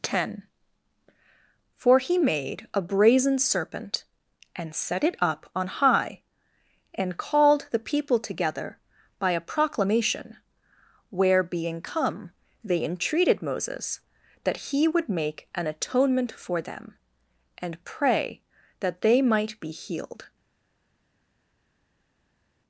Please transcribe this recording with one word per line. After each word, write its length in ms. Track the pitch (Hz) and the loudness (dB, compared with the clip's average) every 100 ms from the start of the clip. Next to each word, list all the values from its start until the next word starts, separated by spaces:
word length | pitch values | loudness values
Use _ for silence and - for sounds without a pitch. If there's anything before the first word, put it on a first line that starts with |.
Ten 420 | - 190 147 208 - _ _ _ _ _ _ _ _ _ _ _ _ | -2 -2 -2 -8 -16 _ _ _ _ _ _ _ _ _ _ _ _
For 240 | _ 247 254 | _ 6 6
he 180 | 262 359 | 4 2
made 500 | 269 151 139 165 - | 2 0 -4 -8 -4
a 80 | 202 | -4
brazen 560 | 175 196 214 254 269 269 | -2 6 8 8 4 0
serpent, 680 | - 180 160 160 196 - _ _ _ _ _ | 0 -2 -4 -8 -8 -10 _ _ _ _ _
and 200 | - 165 | -10 -8
set 280 | 156 - 185 | -8 -6 -2
it 120 | 302 - | -2 0
up 280 | 170 147 - | -2 -2 -8
on 120 | 185 185 | -6 -6
high, 540 | - 277 190 123 - _ _ _ _ _ _ _ | 2 4 4 0 -10 _ _ _ _ _ _ _
and 240 | - 185 175 | -6 -4 -4
called 500 | - 294 294 294 - | 0 6 6 6 0
the 80 | 226 | -4
people 400 | - 294 294 233 | -2 -4 0 0
together 600 | - 170 165 - 156 - _ _ _ _ | 0 -4 -4 -4 -10 -12 _ _ _ _
by 120 | 190 | -2
a 100 | 170 | -2
proclamation: 960 | - - 302 302 196 220 220 - - - _ _ _ _ _ _ _ | -2 0 0 2 2 2 0 -4 -10 -20 _ _ _ _ _ _ _
where 320 | 185 190 185 | 0 4 4
being 400 | 175 170 165 165 | 2 -4 -4 -6
come, 480 | - 320 262 165 170 _ _ _ | -6 -2 -2 -4 -14 _ _ _
they 200 | 185 175 | -4 -2
entreated 600 | 135 175 - 320 359 - | -2 -4 -2 0 2 2
Moses 560 | 147 - - - - - _ _ _ _ | 0 -6 -6 -8 -8 -10 _ _ _ _
that 280 | - - - | -4 -4 -4
he 160 | 277 311 | 0 2
would 200 | 330 330 | 0 -2
make 400 | 180 151 156 - | -2 -4 -6 -12
an 140 | - 165 | -6 -6
atonement 640 | - - 254 269 254 247 | -6 -2 2 2 2 -2
for 320 | - - 175 | -8 -4 -4
them, 340 | - - - - _ _ _ _ _ - | -4 -12 -14 -20 _ _ _ _ _ -10
and 240 | 175 160 | -10 -10
pray 560 | - - 285 185 69 - _ _ _ _ | -14 0 2 2 0 -8 _ _ _ _
that 240 | 185 180 | -6 0
they 180 | 214 247 | 4 4
might 400 | 262 214 214 - | 4 2 -2 -8
be 100 | 160 | -10
healed. 600 | - - 160 - - - _ _ _ _ _ _ _ _ _ _ _ _ _ _ _ _ _ _ _ _ _ _ _ | -10 -8 -8 -8 -14 -18 _ _ _ _ _ _ _ _ _ _ _ _ _ _ _ _ _ _ _ _ _ _ _